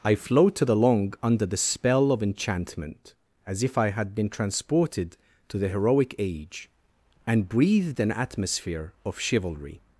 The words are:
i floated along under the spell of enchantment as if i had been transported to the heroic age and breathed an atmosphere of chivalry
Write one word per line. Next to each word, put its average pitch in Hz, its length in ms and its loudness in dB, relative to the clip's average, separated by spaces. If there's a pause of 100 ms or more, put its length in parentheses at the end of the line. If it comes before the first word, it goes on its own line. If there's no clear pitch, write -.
i 107 120 4
floated 151 520 4
along 107 540 4
under 113 240 2
the 95 120 -4
spell 135 540 2
of 113 120 0
enchantment 90 880 -6 (320)
as 98 160 -4
if 131 140 -2
i 110 140 2
had 101 240 -4
been 107 160 -2
transported 107 880 -2 (320)
to 107 80 -6
the 98 100 0
heroic 117 500 0
age 85 520 -8 (560)
and 113 220 2
breathed 165 520 2
an 107 120 2
atmosphere 90 840 -4 (120)
of 98 140 -6
chivalry 80 600 -4 (180)